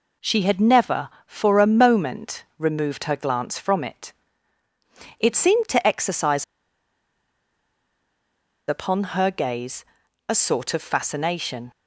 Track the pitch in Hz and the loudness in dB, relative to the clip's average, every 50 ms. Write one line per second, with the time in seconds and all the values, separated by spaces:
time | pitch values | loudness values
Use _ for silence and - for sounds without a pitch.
0 | _ _ _ _ - - - 220 175 190 202 180 214 226 254 247 - - 139 - | _ _ _ _ -8 -2 -2 0 2 0 2 2 4 6 6 4 4 2 -4 -4
1 | 143 - - - _ _ - - - 208 202 208 208 214 220 226 247 247 233 208 | -4 -10 -16 -20 _ _ -8 0 2 4 4 6 4 6 6 6 6 6 6 4
2 | 156 127 - - - - - - - _ _ _ 156 160 156 151 151 143 135 - | 0 -2 -6 -8 -12 -12 -14 -14 -16 _ _ _ -2 -2 0 0 -2 -4 -4 -6
3 | - 151 147 143 - 139 127 123 123 - - - - - 196 175 135 - - _ | -4 -4 -4 -2 -2 -2 -2 -2 -4 -6 -10 -6 0 0 0 0 0 -8 -10 _
4 | - - _ _ _ _ _ _ _ _ _ _ _ _ _ _ _ _ _ - | -20 -20 _ _ _ _ _ _ _ _ _ _ _ _ _ _ _ _ _ -20
5 | - - - _ - 233 226 - - 349 415 480 440 - - - - 208 - - | -20 -20 -6 _ 0 0 0 2 2 4 4 4 2 0 -2 2 2 2 0 0
6 | - - 180 - - 151 143 143 - _ _ _ _ _ _ _ _ _ _ _ | -4 -6 -4 -2 0 0 0 0 -2 _ _ _ _ _ _ _ _ _ _ _
7 | _ _ _ _ _ _ _ _ _ _ _ _ _ _ _ _ _ _ _ _ | _ _ _ _ _ _ _ _ _ _ _ _ _ _ _ _ _ _ _ _
8 | _ _ _ _ _ _ _ _ _ _ _ _ _ - 143 - - - 185 196 | _ _ _ _ _ _ _ _ _ _ _ _ _ -8 -8 -6 -2 -2 -2 -2
9 | 202 175 170 185 190 196 190 - 147 127 120 120 123 127 - - _ _ _ _ | -2 -4 0 0 0 0 0 -2 -4 -4 -4 -6 -8 -10 -12 -14 _ _ _ _
10 | _ _ _ _ _ - 113 - - - 156 120 127 - - 160 - - - 135 | _ _ _ _ _ -4 -2 -2 0 0 -2 -2 -2 -4 -6 -6 -4 -4 -4 -4
11 | - - - - - 175 175 165 - - 143 120 120 120 _ _ _ | -4 -4 -6 -4 -4 -4 -4 -4 -8 -8 -10 -10 -12 -14 _ _ _